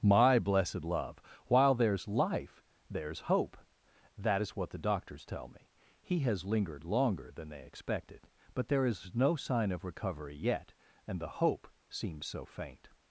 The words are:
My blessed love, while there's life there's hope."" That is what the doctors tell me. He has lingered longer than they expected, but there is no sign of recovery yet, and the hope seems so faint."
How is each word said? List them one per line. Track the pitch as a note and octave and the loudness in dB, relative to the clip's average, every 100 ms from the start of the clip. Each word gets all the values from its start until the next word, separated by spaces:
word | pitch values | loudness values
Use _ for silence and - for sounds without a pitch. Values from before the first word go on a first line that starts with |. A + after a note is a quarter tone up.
My | G#2 G2+ B2+ B2+ | 6 8 8 6
blessed | F#2+ G2 F#2 F2 | 4 2 2 -4
love, | E2 E2+ C2+ - - - | 0 0 -2 -8 -20 -20
while | - B2 C#3 | 2 4 6
there's | A#2+ A2+ G2 - | 4 2 2 0
life | G#2+ F#3 E3 - - _ _ _ | 0 0 -2 -6 -18 _ _ _
there's | G2 D2+ E2 | -6 -4 -8
hope."" | - F#3 A2+ - - _ _ _ _ - | 0 0 0 -8 -20 _ _ _ _ -4
That | G#2 G2 | 0 0
is | G#2 | 0
what | - F2+ | -4 -6
the | E2 | -2
doctors | G#2 G2 - D2+ | -2 -2 -4 -14
tell | - D2+ B1+ | -8 -8 -8
me. | - _ _ _ _ | -16 _ _ _ _
He | - F3+ | -4 0
has | C3 G2 | 0 0
lingered | F#2 A2 F2+ D2 | 0 0 0 -4
longer | E2 A2 C3+ E2+ C2 | -2 0 2 0 -6
than | D#2 D#2+ | -12 -10
they | D2 | -12
expected, | - - - G2+ - F2 - _ - | -14 -12 -4 -4 -6 -20 -20 _ -10
but | - B2 | -8 -2
there | C#3 | 0
is | B2+ G#2+ F2+ | 2 -2 -4
no | A2+ C3+ | 0 2
sign | E3 - B2 G#2 | 0 0 0 0
of | F2+ | -2
recovery | F#2 - G2 D2+ D2 | -6 -4 -4 -4 -8
yet, | D2 G#2 G#2 - _ _ _ | -4 -2 -2 -6 _ _ _
and | - F#2 | -6 -6
the | D#2+ - | -6 0
hope | E3 - - _ _ | 0 0 -10 _ _
seems | - G2+ D#2 - | -8 -6 -6 -8
so | D#2 | -8
faint." | C2 - D2+ C2 - _ _ | -10 -10 -10 -12 -20 _ _